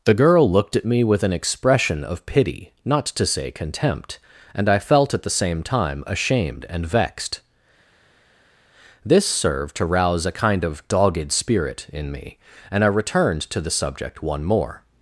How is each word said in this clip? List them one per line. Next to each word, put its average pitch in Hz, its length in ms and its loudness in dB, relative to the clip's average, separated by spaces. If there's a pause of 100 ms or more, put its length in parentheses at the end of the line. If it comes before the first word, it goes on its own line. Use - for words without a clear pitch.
The 110 100 6
girl 151 340 6
looked 95 260 2
at 117 100 0
me 120 180 2
with 107 200 4
an 98 80 0
expression 90 720 0
of - 220 -8
pity, - 480 -2 (100)
not 139 220 0
to - 200 -2
say 67 260 -4
contempt, - 680 -4 (360)
and 101 120 0
I 101 120 4
felt 143 340 2
at 90 100 -2
the 101 60 -4
same 85 320 0
time 78 460 -2
ashamed 101 640 -2
and 85 180 -6
vexed. - 540 -2 (1600)
This 170 200 4
served 73 500 -2
to 92 100 0
rouse 87 400 2
a 87 60 0
kind 98 320 0
of 78 240 -6
dogged 92 440 0
spirit 80 640 -2
in 73 180 -6
me, - 260 -12 (340)
and 101 120 2
I 104 40 4
returned 104 540 0
to - 200 -6
the 78 80 -6
subject - 520 -6
one 76 220 -4
more. 87 400 -2 (180)